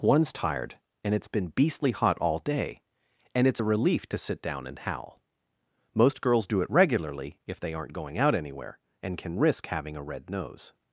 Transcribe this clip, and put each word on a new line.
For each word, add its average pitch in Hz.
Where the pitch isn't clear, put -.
One's 147
tired, 67
and 104
it's 104
been 95
beastly 143
hot 104
all 82
day, 139
and 127
it's 127
a 113
relief 117
to -
sit -
down 69
and 65
howl. -
Most 120
girls 120
do 101
it 87
regularly 82
if 92
they 82
aren't 78
going 78
out 135
anywhere, 69
and 92
can 85
risk 151
having 76
a 73
red 71
nose. 90